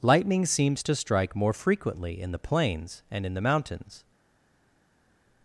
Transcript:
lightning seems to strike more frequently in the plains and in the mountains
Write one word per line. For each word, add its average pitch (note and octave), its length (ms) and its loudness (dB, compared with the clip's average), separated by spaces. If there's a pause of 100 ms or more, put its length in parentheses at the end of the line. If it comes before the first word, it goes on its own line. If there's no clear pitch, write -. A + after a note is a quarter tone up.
lightning F#3 440 4
seems C#3+ 360 2
to D3+ 120 0
strike G2 400 0
more G#2 160 2
frequently F2+ 720 -2
in F#2 100 -6
the F2 60 -4
plains F#2+ 760 -2
and G2+ 140 -4
in F#2 80 -4
the F#2 80 -4
mountains - 640 -4 (1400)